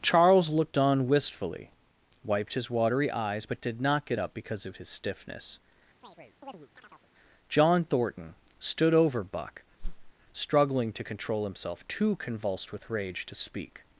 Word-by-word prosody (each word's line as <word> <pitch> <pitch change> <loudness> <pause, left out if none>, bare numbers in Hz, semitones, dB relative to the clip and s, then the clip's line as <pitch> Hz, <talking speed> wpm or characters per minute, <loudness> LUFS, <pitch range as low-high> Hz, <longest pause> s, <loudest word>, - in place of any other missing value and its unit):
Charles 175 0 +7
looked 155 -2 +1
on 135 -1 +4
wistfully, 145 +1 0 0.6
wiped 105 0 -1
his 125 -1 -3
watery 120 +5 +2
eyes, 105 -1 -3
but 125 +2 -6
did 120 0 -5
not 145 +1 +1
get 120 -5 -2
up - - -4
because 110 -3 -7
of 95 - -11
his - - -5
stiffness. - - -5 1.9
John 165 +3 +5
Thornton 90 - -2 0.2
stood 160 +1 +3
over 155 -9 +4
Buck, 90 - -10 0.7
struggling 135 -6 +2
to - - -8
control 105 0 -4
himself, 90 -3 -6
too 210 -2 0
convulsed 105 -8 -5
with 105 - -12
rage 100 -5 -5
to - - -10
speak. - - -4
120 Hz, 135 wpm, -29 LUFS, 105-145 Hz, 1.9 s, Charles